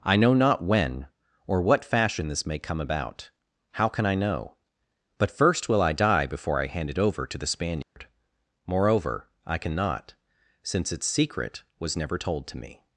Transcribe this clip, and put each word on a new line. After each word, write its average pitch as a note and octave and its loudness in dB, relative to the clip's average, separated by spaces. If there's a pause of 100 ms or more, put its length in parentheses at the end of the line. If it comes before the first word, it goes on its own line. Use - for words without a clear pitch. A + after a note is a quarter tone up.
I F#2+ 4
know A#2 8
not C3 4
when D2 0 (380)
or F#2 2
what A#2 4
fashion G#2 0
this C#2+ -6
may D#2 -4
come D#2+ -6
about; D2 -6 (420)
how A2 0
can A2 -2
I G2 2
know? F#2+ -2 (640)
But G#2 2
first - 2
will G#2+ 4
I E2 4
die E2+ 2
before C#2 -2
I C#2 -2
hand D#2 -6
it C#2+ -4
over F#2+ 0
to - -10
the D2+ -8
Spaniard. E2 -6 (600)
Moreover, F#2 0 (180)
I E2 -2
cannot, E2+ -4 (480)
since - -4
its - -6
secret - -4 (160)
was E2 -4
never D#2+ -4
told D#2 -4
to - -12
me." A#1 -16 (140)